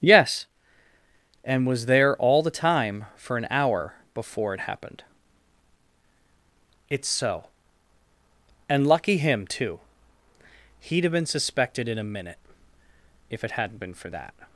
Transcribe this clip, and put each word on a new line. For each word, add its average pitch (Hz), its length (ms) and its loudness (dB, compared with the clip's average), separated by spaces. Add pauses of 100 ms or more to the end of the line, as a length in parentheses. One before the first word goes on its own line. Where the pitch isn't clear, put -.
"Yes, 175 460 6 (960)
and 131 240 0
was 123 180 -2
there 135 320 4
all 135 240 4
the 160 100 -2
time 113 540 0 (120)
for - 200 -6
an 113 140 -4
hour 117 420 0 (220)
before 107 400 -6
it 92 60 -10
happened." - 420 -10 (1900)
"It's 139 180 -4
so. 92 420 -4 (1160)
And 143 200 2
lucky 170 300 4
him, 139 280 0
too. 98 340 -8 (1000)
He'd 170 240 -2
have 170 100 0
been 170 140 0
suspected 127 600 -2
in 110 120 -4
a 107 40 -6
minute 101 360 -10 (880)
if - 140 -8
it 117 80 -6
hadn't 110 280 -6
been 92 140 -12
for - 160 -16
that." 82 240 -14 (220)